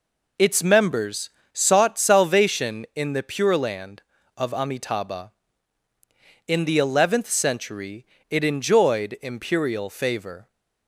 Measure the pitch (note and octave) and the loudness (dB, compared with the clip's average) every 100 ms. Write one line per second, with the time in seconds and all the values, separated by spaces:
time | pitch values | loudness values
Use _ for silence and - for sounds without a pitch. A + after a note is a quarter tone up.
0 | _ _ _ - F#3+ - F3 G#3 G3+ B2+ | _ _ _ 0 0 2 4 4 4 -2
1 | G#2 G#2 - _ _ - - F#3+ A3 - | -6 -8 -12 _ _ -4 4 4 4 0
2 | - G3 F3 G3 G3+ - B2 A2 - - | 4 4 6 4 2 0 -6 -6 -12 -8
3 | D3 C#3 - - G3+ E3+ B2 F#2+ F#2+ G2+ | -4 -6 -6 -2 0 2 -2 -6 -14 -20
4 | _ _ _ - B2 A#2+ C3+ B2+ - G#2+ | _ _ _ -8 -6 -4 -6 -6 -6 -6
5 | F#2+ F#2 G2+ _ _ _ _ _ _ _ | -6 -10 -14 _ _ _ _ _ _ _
6 | _ _ _ _ - E3 D#3+ D#3 C#3 C3+ | _ _ _ _ -4 -2 2 2 2 2
7 | E3+ A#3 A#3 - C#3+ A#2+ - G#2 G2 G#2+ | 2 0 -2 -2 -2 -4 -8 -12 -12 -14
8 | _ _ _ D#3 D3+ C#3+ C3 A3 E3+ A2+ | _ _ _ -2 -2 -2 2 4 4 0
9 | G#2 - C3+ A#2+ - E3+ C#3+ A2 G2+ - | -4 -10 -12 -12 -2 -2 0 -4 -8 -4
10 | C3 A#2 G2 F2 A2 _ _ _ | -4 -4 -8 -16 _ _ _ _